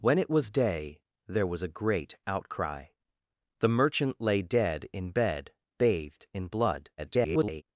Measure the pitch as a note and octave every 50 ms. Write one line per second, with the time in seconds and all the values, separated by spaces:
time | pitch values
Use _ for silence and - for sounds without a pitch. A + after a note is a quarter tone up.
0 | A2 A#2 C#3+ F3+ - - D#3 D#3 C3 - - C3+ B2 G#2+ F2 D#2+ D2+ D2 D2+ _
1 | _ _ _ _ _ - F#2 G#2+ G2+ F2+ F2 E2 F#2 E2+ - - G#2+ A2 G#2 F2
2 | C#2+ - - _ _ G2+ G2 F#2+ - - - - F2+ D2+ D2 C#2+ C2 _ _ _
3 | _ _ _ _ _ _ _ _ _ _ _ _ - A2+ A#2 A#2 C3+ D3+ - -
4 | C#3+ C3+ - _ A2+ G#2+ G2+ G2+ F#2 F2 A#2+ A#2+ G#2+ F2 D#2 D2+ - - - F#2+
5 | F#2 F2+ F2+ A#2+ A#2 G2 D#2 C#2+ C#2 - _ _ _ _ _ _ A#2+ A#2 G2 E2
6 | D2+ D2 _ _ - _ - G2 F#2 F2+ - A2 A#2 G#2 D2+ C#2+ D2+ - _ -
7 | D2+ C#2+ - B2 A#2 - - D#3 D#3+ G#2+ D#2+ D2+ - _ _